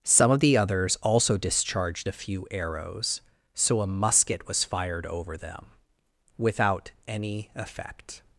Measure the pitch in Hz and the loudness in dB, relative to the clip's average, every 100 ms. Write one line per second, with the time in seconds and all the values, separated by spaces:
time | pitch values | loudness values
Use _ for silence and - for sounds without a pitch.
0 | - - 123 139 151 123 101 95 92 - | 6 6 6 6 6 4 4 0 0 0
1 | 110 117 - 101 90 - - 98 90 85 | 2 2 4 0 0 -2 0 -2 -4 -4
2 | - - - 95 - 98 82 80 82 90 | -8 -8 -8 -8 -6 -6 -6 -6 -8 -6
3 | - - _ _ _ - - 117 98 95 | -6 -6 _ _ _ -4 0 2 0 0
4 | 107 - - 87 - - - 90 90 85 | 4 4 2 -2 -4 -4 -2 -2 -4 -4
5 | 80 85 85 80 80 80 - _ _ _ | -6 -6 -8 -10 -12 -14 -18 _ _ _
6 | _ _ _ - 113 - 104 95 - _ | _ _ _ -2 0 2 2 0 -6 _
7 | - 107 107 104 107 - - - - - | -10 -6 -4 -6 -8 -12 -10 -10 -12 -14
8 | - - _ | -18 -20 _